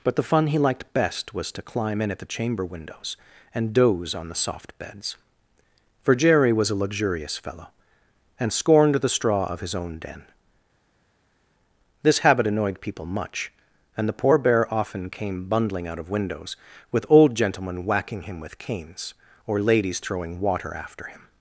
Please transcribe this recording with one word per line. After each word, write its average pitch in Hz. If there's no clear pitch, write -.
But 135
the 143
fun 156
he 147
liked 139
best -
was 87
to -
climb 107
in 104
at 92
the -
chamber 117
windows 82
and 113
doze 101
on 82
the 82
soft -
beds; -
for 135
Jerry 143
was 110
a 104
luxurious 98
fellow -
and 113
scorned 151
the 135
straw 101
of 87
his 90
own 87
den. 73
This 151
habit 123
annoyed 104
people 87
much, -
and 110
the 107
poor 135
bear 120
often 104
came 92
bundling 98
out 82
of 82
windows, 90
with 117
old 151
gentlemen 92
whacking 101
him 87
with 78
canes, 87
or 104
ladies 104
throwing 87
water 92
after -
him. -